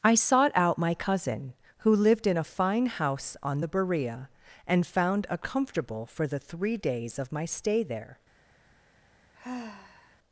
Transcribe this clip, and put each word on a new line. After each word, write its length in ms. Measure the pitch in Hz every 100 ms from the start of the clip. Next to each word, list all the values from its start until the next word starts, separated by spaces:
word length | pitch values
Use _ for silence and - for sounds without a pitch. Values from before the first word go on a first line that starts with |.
I 120 | 220
sought 360 | 226 - 262 285
out 240 | - 175 -
my 160 | 170
cousin, 600 | 170 - 190 - 110 135 - _ _
who 140 | 220
lived 320 | 208 208 226 208
in 120 | 170
a 60 |
fine 420 | 151 - 185 220 247
house 500 | - 147 139 - -
on 200 | 143 143
the 60 | 160
Berea, 600 | 190 185 170 123 117 135 _ - - -
and 180 | 180
found 400 | 175 - 180 202 196
a 80 | 165
comfortable 680 | - 269 269 175 123 110 117
for 220 | - 151
the 120 | 143
three 360 | - 165 202 226
days 420 | 156 123 117 -
of 140 | 127
my 140 | 151 165
stay 360 | - 214 220
there. 380 | 180 113 - - _ _ _ _ _ _ _ _ _ _ _ _ 247 247 226 202 190 - _ _ _